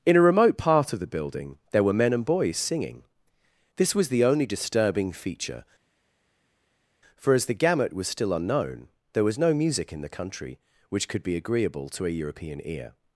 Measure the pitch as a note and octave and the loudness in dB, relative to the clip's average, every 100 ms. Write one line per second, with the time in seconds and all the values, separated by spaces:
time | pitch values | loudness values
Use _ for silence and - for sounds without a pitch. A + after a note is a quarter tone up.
0 | - F3 F3 F#3+ A3+ - D#3+ D#3 C#3 G#2 | 6 6 6 6 4 2 4 4 2 -6
1 | F2+ D#2+ D2 C#2+ C#2+ C#2 _ G#2+ G2+ G#2 | -4 -4 -4 -6 -10 -14 _ 4 4 4
2 | A#2+ A#2+ A#2 F3+ A2 D#2+ - E3 D2 A#1+ | 2 2 0 0 0 -2 -4 -4 -4 -8
3 | _ _ _ _ _ _ _ - F#3 G3+ | _ _ _ _ _ _ _ -2 0 2
4 | F3+ B2 A#2+ D3+ B2 G2+ - A2+ G#2+ G2 | 0 2 4 2 0 -4 -2 2 2 2
5 | F#2+ F2 F#2+ - - A#1+ - _ _ _ | -2 -4 -8 -8 -10 -10 -16 _ _ _
6 | _ _ _ _ _ _ _ _ _ _ | _ _ _ _ _ _ _ _ _ _
7 | _ _ C3+ B2+ - G2+ E3 E3 A#2 F2+ | _ _ 2 2 2 0 2 2 -2 -4
8 | F#2 - G#2+ E2+ F2+ C#3 C#2+ B1 B1 _ | -8 -4 -2 -2 -2 -2 -4 -10 -18 _
9 | _ A2+ G#2+ A2 E3 D3 D#3+ A#2+ D#2+ D#2 | _ 0 0 2 0 2 0 -2 -6 -10
10 | D2 - F#2 - C2+ C2 _ _ _ G2+ | -10 -10 -10 -10 -14 -14 _ _ _ -4
11 | - G#2 - E2+ E2 A#2 G2 C#2+ C#2 - | -4 -4 -2 -4 -2 0 0 -4 -10 -6
12 | F2+ E2 D2 - D#2+ D2 - D#2 A#1+ _ | -4 -4 -6 -10 -12 -10 -10 -10 -12 _
13 | _ | _